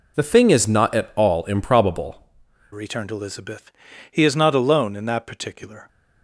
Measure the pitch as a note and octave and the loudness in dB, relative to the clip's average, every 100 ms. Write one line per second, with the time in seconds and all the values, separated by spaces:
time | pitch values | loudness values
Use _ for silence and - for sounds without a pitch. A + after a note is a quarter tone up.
0 | _ - C#3+ A#3 A#3+ C3+ G#2+ G#2+ A2 A2+ | _ -6 2 4 6 4 4 2 2 0
1 | - - G#2 E2+ F#2 G2+ - B2 G2+ E2+ | -4 0 2 2 -2 -4 2 2 2 -4
2 | C#2 - _ _ _ _ _ G#2 G#2+ A#2+ | -10 -14 _ _ _ _ _ -16 -10 -10
3 | G2+ G#2+ G2+ - G2 A2 - _ - - | -8 -10 -10 -12 -14 -16 -18 _ -20 -20
4 | - - D#3 C#3 D#3 C#3 B2 D#3 A2 G2+ | -8 0 0 2 2 2 2 2 0 -6
5 | A2 A#2 - - - - - G#2+ - _ | -6 -6 -8 -14 -14 -14 -20 -20 -20 _
6 | _ _ | _ _